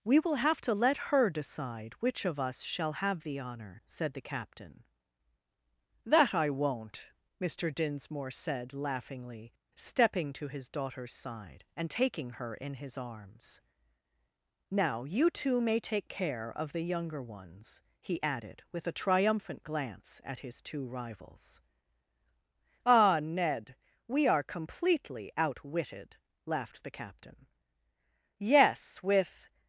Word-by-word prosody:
"We 260 +8 +7
will 315 -1 +1
have 300 +4 +3
to 235 - +1
let 245 +7 +2
her 265 -6 +6
decide 130 - -6
which 250 -3 -1
of 165 -6 -1
us 130 -1 -2
shall 155 -3 -1
have 195 0 -1
the 145 -3 -5
honor," 120 -7 -10
said - - -3
the - - -10
captain. - - -9 1.2
"That 295 +1 +7
I 160 -4 +3
won't," 135 -7 -3 0.3
Mister 175 -1 -1
Dinsmore 145 -3 -4
said, 130 -2 -3
laughingly, 125 -4 -6 0.2
stepping 185 - +3
to 145 +2 -6
his 135 -3 -8
daughter's 130 -4 -6
side 105 -8 -9
and 165 -1 -4
taking 210 - 0
her 115 -1 -7
in 140 +3 -8
his 135 0 -9
arms. 115 -3 -10 1.1
"Now, 160 - +1
you 225 - +3
two 260 -7 +1
may 225 -1 +3
take 210 -3 -2
care 125 - -4
of 150 +2 -6
the 170 - -2
younger 170 -3 -3
ones," 100 -3 -13 0.2
he 175 -4 -4
added, 135 -8 -3
with 170 -1 -6
a 170 - -1
triumphant 200 +2 +2
glance 145 -8 -5
at 135 -2 -8
his 125 -3 -7
two 140 -4 -6
rivals. 120 -6 -11 1.3
"Ah, 210 -9 +9
Ned, 155 -7 -2 0.3
we 280 +4 +3
are 145 - +5
completely 285 - -1
outwitted," 155 +1 -3 0.3
laughed - - -4
the - - -9
captain. - - -14 0.9
"Yes; 255 -1 +6
with 195 -2 +2
150 Hz, 135 wpm, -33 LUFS, 125-195 Hz, 1.3 s, Ah